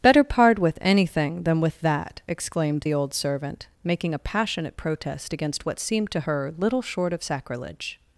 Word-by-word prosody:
"Better 265 +4 +10
part 235 -4 +6
with 165 -7 +1
anything 175 -4 +3
than 165 -1 +2
with 165 -1 0
that!" 155 -3 -1
exclaimed 155 -3 -2
the 155 - -1
old 140 -1 -1
servant, 140 0 -3
making 175 -1 -1
a - - -3
passionate 200 -4 -2
protest 155 -3 -5
against 155 -3 -3
what - - -4
seemed 215 -2 0
to 165 -3 -4
her 145 -2 -2
little 225 +7 +1
short 180 -6 -2
of 170 - -5
sacrilege. 130 -4 -7
165 Hz, 175 wpm, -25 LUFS, 145-185 Hz, -, Better